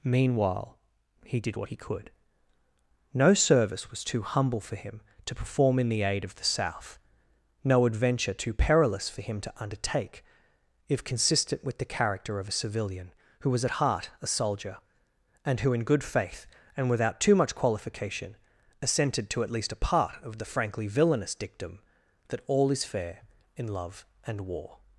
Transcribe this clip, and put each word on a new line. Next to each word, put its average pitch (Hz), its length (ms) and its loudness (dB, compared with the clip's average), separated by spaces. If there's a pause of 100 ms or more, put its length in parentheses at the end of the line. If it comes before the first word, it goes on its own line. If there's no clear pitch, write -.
Meanwhile 123 760 2 (460)
he 123 140 -2
did 107 180 -4
what 104 140 -6
he - 80 -8
could. - 360 -8 (1000)
No 143 200 8
service 127 560 4
was - 140 -12
too - 180 -2
humble 120 400 0
for - 140 -10
him 104 260 -14 (240)
to - 100 -8
perform 131 440 2
in 120 100 2
the 110 140 2
aid 98 200 0
of 92 120 -12
the - 80 -16
South, - 560 -4 (640)
no 127 240 6
adventure 123 460 0
too - 200 -6
perilous 143 560 4
for - 140 -10
him 104 180 -6
to - 160 -10
undertake - 680 -6 (640)
if 143 160 -2
consistent - 600 0
with 131 140 -6
the 123 60 -2
character 104 540 -2
of 98 80 -6
a - 120 -4
civilian 98 520 -4 (300)
who 143 80 0
was 123 160 0
at - 180 0
heart 113 280 0 (120)
a 127 60 -6
soldier, 101 500 -4 (680)
and 131 160 0
who 135 100 2
in 117 120 0
good 147 200 4
faith - 420 -2 (300)
and 131 140 0
without 113 320 2
too 208 120 8
much 180 220 4
qualification 107 800 -4 (460)
assented 131 480 0
to 120 140 -2
at - 80 -4
least 113 200 -4
a - 60 -6
part - 440 0
of 110 180 -12
the 110 60 -8
frankly 110 420 -4
villainous 127 460 2
dictum 90 460 -10 (480)
that - 200 -6
all 139 220 4
is 135 140 0
fair 87 400 -8 (320)
in 120 120 -6
love 90 380 -8 (220)
and 104 140 -6
war. 90 380 -8 (200)